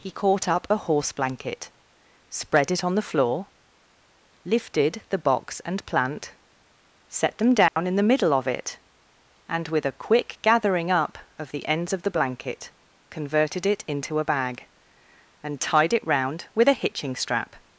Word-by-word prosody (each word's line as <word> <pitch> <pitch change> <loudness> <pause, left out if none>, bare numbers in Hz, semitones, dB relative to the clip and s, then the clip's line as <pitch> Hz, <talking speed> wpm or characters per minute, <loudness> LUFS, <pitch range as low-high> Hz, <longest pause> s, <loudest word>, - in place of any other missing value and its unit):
He 195 - -9
caught 195 +1 +1
up 175 +1 +1
a 210 -4 0
horse 145 -2 +2
blanket, 130 -2 -5 0.6
spread 150 +1 +1
it 180 0 0
on 180 +1 0
the 210 0 0
floor, 145 +5 +1 1.0
lifted 220 -5 0
the 195 - -1
box 140 -5 0
and 190 +3 -6
plant, 130 +4 -2 0.7
set - - -1
them 235 +3 +5
down 170 -6 +4
in 180 +1 0
the 205 +2 +4
middle 240 - +4
of 135 -1 +1
it, 125 - -4 0.7
and 165 0 -3
with 160 -2 -1
a 135 - -3
quick 230 +2 +1
gathering 205 -6 +3
up 175 -5 +1 0.2
of 155 -4 -10
the 145 - -7
ends 170 +4 0
of 190 - -2
the 200 +1 -2
blanket 130 -2 -3 0.4
converted 155 +5 -1
it 205 0 0
into 150 +1 -3
a 155 - 0
bag 125 -4 -2 0.8
and 145 -2 -7
tied 155 +3 +3
it 235 - +1
round 135 +4 0
with 235 +5 +6
a 275 - +2
hitching 135 -3 -3
strap. - - -2
165 Hz, 165 wpm, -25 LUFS, 145-195 Hz, 1.0 s, with